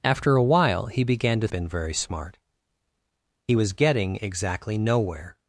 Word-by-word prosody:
After 135 +1 +3
a 125 - +5
while 155 -3 +3
he 125 +3 -1
began 120 -2 +1
to 110 - 0
been 90 -4 -6
very 80 -3 -6
smart. - - -5 1.1
He 120 - +3
was 110 -4 +2
getting 115 -8 +1
exactly 100 +2 -5
nowhere. 95 -7 -2
110 Hz, 155 wpm, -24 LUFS, 95-125 Hz, 1.1 s, a